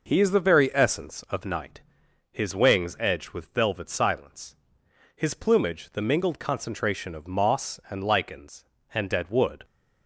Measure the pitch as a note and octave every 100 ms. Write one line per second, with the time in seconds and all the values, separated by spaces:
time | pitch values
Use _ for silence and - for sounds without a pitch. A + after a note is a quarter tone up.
0 | - D#3+ G3 G3 F3 D#3+ C3+ C#3 B2+ -
1 | D2 - - F#2+ G2 E2 C#2 - _ _
2 | _ _ _ - G2+ F#2+ B2+ G2+ F2 -
3 | A2+ F2 - F#2 - - A2 F2+ E2 -
4 | A2+ D#2+ C#2+ - - _ _ _ _ _
5 | _ _ D#3 - - A3+ F2+ E2+ - -
6 | G#2+ D3+ F#3 D3 - C3+ - G#2+ G#2+ G2
7 | F#2 D#2 D#2+ F#2 G#2 C3+ - - - G2
8 | G2 G2+ - D2 C#2+ - _ _ _ A2+
9 | G2 F#2 E2+ A#2 A2 - - _ _ _